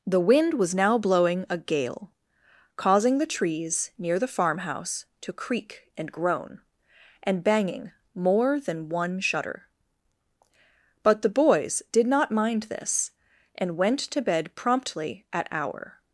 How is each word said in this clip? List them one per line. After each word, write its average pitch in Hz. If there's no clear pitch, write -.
The 185
wind 302
was 185
now 202
blowing 185
a 175
gale, 147
causing 214
the 311
trees 165
near 170
the 247
farmhouse 170
to -
creak -
and 156
groan, -
and 185
banging 214
more 220
than 160
one 175
shutter. -
But 214
the 220
boys 220
did 226
not 277
mind 214
this, -
and 175
went 208
to -
bed 165
promptly 196
at 175
hour. -